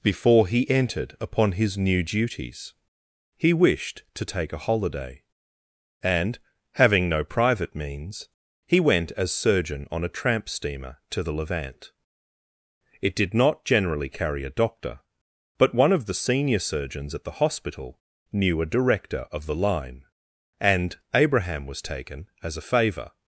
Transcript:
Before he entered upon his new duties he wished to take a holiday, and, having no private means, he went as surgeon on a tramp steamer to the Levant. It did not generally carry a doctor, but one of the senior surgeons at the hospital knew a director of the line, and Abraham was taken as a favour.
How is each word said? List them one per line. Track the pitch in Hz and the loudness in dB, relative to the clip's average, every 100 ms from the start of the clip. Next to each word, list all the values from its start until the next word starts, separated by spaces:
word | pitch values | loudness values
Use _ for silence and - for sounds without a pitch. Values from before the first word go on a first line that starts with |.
Before | 110 92 123 117 98 | 0 2 6 6 6
he | 120 131 | 0 2
entered | 131 123 - 64 - | 2 0 -2 -8 -8
upon | - - 107 | -4 2 2
his | 90 110 98 | 2 0 0
new | 95 92 | 2 2
duties | 82 104 117 - 62 - - _ _ _ _ _ _ _ | 0 -2 -2 -4 -10 -12 -18 _ _ _ _ _ _ _
he | 165 | 2
wished | 165 170 73 - - _ | 6 4 4 -6 -14 _
to | - | -10
take | - 92 82 | -6 -4 -4
a | 78 | -4
holiday, | - 113 92 71 65 67 _ _ _ _ _ _ _ _ | -2 0 0 -4 -10 -14 _ _ _ _ _ _ _ _
and, | 92 87 92 120 _ _ _ | 0 2 0 -4 _ _ _
having | - 123 98 90 | 4 6 6 2
no | 78 | 0
private | 73 - 123 113 87 | 0 2 2 2 -2
means, | 78 73 71 80 - - _ _ _ _ | -4 -8 -8 -10 -12 -18 _ _ _ _
he | 180 | 2
went | 151 90 85 | 4 2 0
as | - 92 | -4 -4
surgeon | - 113 95 80 71 69 | 0 2 2 0 -6 -6
on | 82 | -4
a | 87 | -4
tramp | - 127 113 - | -2 -2 -2 -4
steamer | - 73 69 65 - _ | -8 -8 -8 -12 -16 _
to | - | -4
the | 82 | -2
Levant. | 78 78 87 69 - - _ _ _ _ _ _ _ _ _ _ _ | -4 -2 -4 -6 -12 -20 _ _ _ _ _ _ _ _ _ _ _
It | 98 | -4
did | 101 92 | -2 0
not | 110 135 - | 4 4 2
generally | - 120 92 76 69 | 0 2 2 -2 -4
carry | - 80 73 | -4 -4 -2
a | 67 | -4
doctor, | - 113 _ 67 58 _ _ _ _ _ _ | 0 0 _ -12 -12 _ _ _ _ _ _
but | 131 | 2
one | 117 147 | 4 4
of | 185 | 4
the | 101 | 0
senior | 92 - 131 143 107 | -4 0 0 2 0
surgeons | - 76 69 71 71 | -2 -6 -6 -8 -8
at | - | -8
the | - - | -10 0
hospital | 151 - 76 - 65 - _ _ _ | 0 0 -10 -10 -14 -14 _ _ _
knew | 101 95 80 | 0 2 2
a | 80 | 0
director | 117 127 107 - 65 62 | 0 2 0 -2 -8 -6
of | 76 76 | -10 -6
the | 78 | -2
line, | 101 85 64 65 _ _ _ _ _ _ | 0 -2 -6 -16 _ _ _ _ _ _
and | 101 95 90 - _ | 0 2 0 -6 _
Abraham | 120 147 127 90 76 67 | 2 4 2 -2 -8 -8
was | 67 | -12
taken | - 71 - 69 87 _ | -10 -10 -10 -14 -16 _
as | 85 78 | -8 -8
a | |
favour. | - 123 113 78 58 _ _ | 0 2 2 -2 -14 _ _